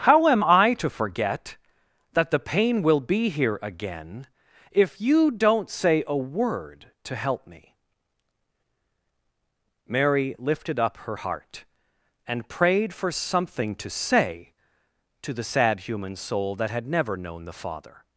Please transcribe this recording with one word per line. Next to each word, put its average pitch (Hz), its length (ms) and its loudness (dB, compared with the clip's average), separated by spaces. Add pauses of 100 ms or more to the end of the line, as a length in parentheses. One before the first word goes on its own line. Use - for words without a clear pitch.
How 320 220 8
am 226 160 4
I 185 300 6
to 165 140 -4
forget 104 680 -4 (560)
that 165 160 2
the 147 100 2
pain 220 420 0
will 156 200 4
be 214 260 -2
here 139 340 0
again, 90 680 -10 (440)
if 196 300 2
you 302 280 4
don't 214 400 2
say 160 380 2
a 147 80 -2
word 131 760 -4 (120)
to 131 120 -8
help 123 300 -4
me?" - 300 -20 (2000)
Mary 135 520 0
lifted 139 420 -4
up 113 180 0
her 107 200 -8
heart, - 480 -8 (640)
and 120 200 -6
prayed 185 460 2
for 185 160 -4
something 151 640 -4
to 101 160 -10
say 92 600 -2 (720)
to 139 120 -8
the 117 80 -6
sad 113 380 0
human 98 340 -8
soul 98 400 -4
that 107 160 -4
had 117 160 -6
never 131 300 -2
known 85 280 -10
the 82 80 -10
Father. - 520 -12 (140)